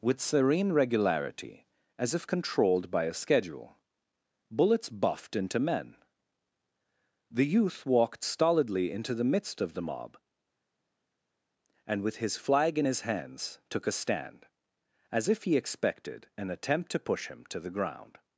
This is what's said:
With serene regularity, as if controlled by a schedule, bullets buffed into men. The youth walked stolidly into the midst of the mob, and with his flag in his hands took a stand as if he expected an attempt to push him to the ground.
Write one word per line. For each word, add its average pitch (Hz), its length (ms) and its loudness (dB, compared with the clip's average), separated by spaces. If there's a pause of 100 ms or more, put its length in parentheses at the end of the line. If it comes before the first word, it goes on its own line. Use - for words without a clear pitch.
With 127 160 2
serene 151 540 2
regularity, 98 920 0 (320)
as 123 160 -2
if 170 120 -4
controlled 92 640 2
by 87 140 0
a 82 100 -2
schedule, 85 600 0 (760)
bullets 185 380 2
buffed - 480 -2
into 95 240 0
men. 117 360 -2 (1300)
The 120 160 2
youth 185 400 2
walked 120 380 4
stolidly 120 680 2
into 113 200 -4
the 117 120 0
midst 170 340 0
of 87 140 -2
the 90 80 -6
mob, 64 360 -8 (1700)
and 101 160 -2
with 110 140 -2
his 110 220 -4
flag 151 420 2
in 143 80 2
his 131 160 0
hands - 680 -6
took - 180 -6
a 107 60 0
stand - 540 -6 (680)
as 113 160 0
if 214 160 0
he 160 140 2
expected - 720 -4 (100)
an 98 120 -6
attempt 147 420 -4
to - 80 -2
push - 280 -4
him 60 220 -18
to 87 100 -8
the 87 100 -8
ground. 80 500 -6 (180)